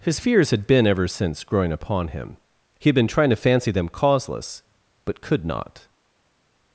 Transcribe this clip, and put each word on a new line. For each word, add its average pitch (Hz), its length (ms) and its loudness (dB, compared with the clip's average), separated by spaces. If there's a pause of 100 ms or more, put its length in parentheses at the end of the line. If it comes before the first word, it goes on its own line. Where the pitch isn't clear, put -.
His - 180 -4
fears 226 300 2
had 107 160 0
been 127 220 6
ever 92 200 2
since 85 360 -4
growing 92 280 0
upon 87 360 -4
him. 67 300 -12 (420)
He - 100 0
had 139 60 2
been 117 120 2
trying 151 220 2
to 113 60 4
fancy 123 360 0
them 90 160 -2
causeless, - 760 -2 (420)
but - 160 -6
could 107 240 -2
not. - 420 -8 (880)